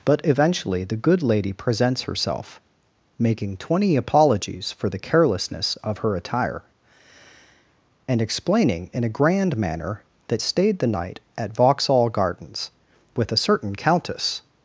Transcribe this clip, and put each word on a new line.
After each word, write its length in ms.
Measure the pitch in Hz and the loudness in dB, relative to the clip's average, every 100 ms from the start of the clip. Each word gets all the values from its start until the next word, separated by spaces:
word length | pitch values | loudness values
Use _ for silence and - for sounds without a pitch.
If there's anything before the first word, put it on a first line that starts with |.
But 200 | - 147 | 2 2
eventually 580 | - 135 156 180 - 92 | 2 2 2 0 -2 -4
the 120 | 92 | -2
good 260 | 110 151 180 | 0 2 2
lady 320 | 135 107 98 | 2 0 0
presents 500 | 95 - 113 123 123 | -4 -4 2 0 0
herself, 560 | - - - - - - _ _ _ _ _ - | -6 -6 -4 -4 -8 -20 _ _ _ _ _ -2
making' 380 | 117 110 101 95 - | 0 0 -4 -8 -2
twenty 280 | 170 202 | 2 4
apologies' 760 | 139 117 147 151 104 - 92 - - | 2 4 4 6 4 -2 -8 -10 -4
for 120 | 107 | -4
the 100 | 98 | -4
carelessness 760 | - 165 156 92 - 85 - - | 0 4 4 0 -4 -6 -6 -4
of 160 | 107 101 | -6 -2
her 180 | 110 92 | -2 -2
attire, 480 | - 120 120 - _ _ _ _ _ - - - _ _ _ _ _ _ - | -4 -2 -2 -4 _ _ _ _ _ -20 -20 -20 _ _ _ _ _ _ -2
and 140 | 120 | -2
explaining 680 | 110 - - 214 165 85 90 | 0 -4 0 2 2 0 -6
in 100 | 127 | -4
a 60 | 117 | -4
grand 480 | 107 151 190 190 117 | 2 2 2 -2 -2
manner 460 | 92 80 82 107 _ _ - | -2 -2 -6 -8 _ _ -4
that 140 | 113 | -4
stayed 380 | - - 202 196 | 0 0 0 2
the 80 | 120 | 0
night 320 | 101 87 - _ - | 0 -6 -10 _ -10
at 180 | 107 113 | -6 2
Vauxhall 540 | 127 139 - 131 117 | 4 4 2 2 2
Gardens 600 | 104 92 90 67 - - _ _ _ _ - | 0 -2 -2 -12 -12 -14 _ _ _ _ -4
with 160 | 110 | -2
a 60 | 113 | 0
certain 380 | - 208 104 98 | 0 0 -2 -2
countess. 680 | 156 170 - - - - _ _ | 0 0 0 -6 -6 -8 _ _